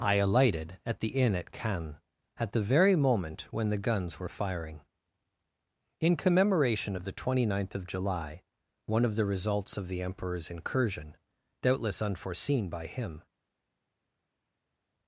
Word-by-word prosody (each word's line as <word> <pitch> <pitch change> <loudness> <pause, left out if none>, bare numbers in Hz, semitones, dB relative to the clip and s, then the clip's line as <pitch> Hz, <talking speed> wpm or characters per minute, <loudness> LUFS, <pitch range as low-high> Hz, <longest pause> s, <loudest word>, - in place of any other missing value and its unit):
I 100 -1 +4
alighted 100 -5 +3
at 115 - -4
the 110 - -1
inn 125 -6 +3
at 90 - -5
Cannes 85 -9 -4 0.4
at 115 -3 -3
the 115 - +2
very 160 - +6
moment 120 - +1
when 110 -1 -1
the 105 - 0
guns 100 -4 -2
were 90 -1 -5
firing 80 -6 -5 1.2
in 170 +2 +4
commemoration 170 - +3
of 90 -1 -6
the 100 - -5
twenty 130 +1 0
ninth 100 -2 -2
of 95 -2 -5
July: 90 -3 -4 0.4
one 110 +2 +2
of 110 -3 +1
the 110 -2 +2
results 100 +1 -1
of 95 -3 -5
the 90 0 -3
Emperor's 90 -2 -5
incursion, 85 - -2 0.4
doubtless 120 -6 +1
unforeseen 100 +3 0
by 80 -1 -6
him. 85 -6 -7
100 Hz, 145 wpm, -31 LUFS, 90-120 Hz, 1.2 s, very